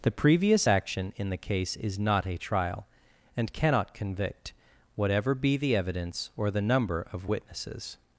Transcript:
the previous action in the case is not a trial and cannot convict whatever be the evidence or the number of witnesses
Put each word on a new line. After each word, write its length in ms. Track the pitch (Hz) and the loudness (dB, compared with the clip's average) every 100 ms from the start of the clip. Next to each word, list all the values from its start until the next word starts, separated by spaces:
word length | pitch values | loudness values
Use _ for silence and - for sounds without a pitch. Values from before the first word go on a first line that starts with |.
the 80 | 220 | 0
previous 560 | - 151 170 202 214 | 2 4 6 6 4
action 480 | 120 98 - - 92 - | 6 2 2 -6 -6 -4
in 120 | 101 | -4
the 80 | 92 | -4
case 400 | - 98 92 - | -2 -2 -2 -4
is 220 | 107 95 | -6 -2
not 300 | 104 101 92 | 2 2 0
a 100 | 87 | -6
trial 480 | - 98 87 98 - _ _ _ _ - | -2 0 0 -4 -12 _ _ _ _ -4
and 160 | 113 | -4
cannot 420 | - 156 127 92 | 0 2 2 0
convict 600 | - 101 92 95 - - - _ _ _ - | -6 -6 -2 -4 -4 -16 -18 _ _ _ -2
whatever 380 | 101 101 117 | 2 2 2
be 240 | 135 135 139 | 0 2 2
the 180 | 143 107 | 2 0
evidence 540 | 90 90 87 - - - | 0 -4 -4 -8 -12 -2
or 140 | 104 | 0
the 100 | 101 | 0
number 460 | 104 131 104 85 - | 2 2 2 -2 -4
of 200 | 92 98 | -8 -4
witnesses 680 | 104 - - - - - - _ | -4 -4 -12 -10 -10 -12 -18 _